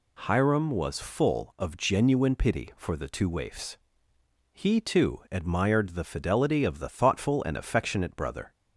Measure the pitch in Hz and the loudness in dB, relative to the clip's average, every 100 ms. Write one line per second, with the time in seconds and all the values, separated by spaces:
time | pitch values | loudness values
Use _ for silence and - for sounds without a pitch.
0 | _ - - 113 139 147 156 110 71 - | _ -12 0 2 4 2 0 -2 -2 -6
1 | - - 139 60 - - 90 76 - 98 | -12 0 2 2 -6 -8 -8 -4 0 4
2 | 123 131 135 131 113 73 58 - - 78 | 4 4 2 2 0 0 -8 -10 -6 -4
3 | 71 - 95 82 64 - - - _ _ | -6 -2 -2 -2 -6 -10 -12 -14 _ _
4 | _ _ _ _ _ - 196 220 - 185 | _ _ _ _ _ -4 0 0 2 2
5 | 101 - - 95 82 87 98 110 98 87 | 2 0 -6 -4 -2 0 4 2 0 -6
6 | - 80 82 110 143 151 113 71 67 - | -8 -6 0 0 2 2 0 -2 -12 2
7 | 175 - - 143 80 71 - 117 - 104 | 2 2 -2 -2 -2 -6 -2 -2 0 -2
8 | 87 - 65 65 - _ _ | -2 -4 -6 -6 -14 _ _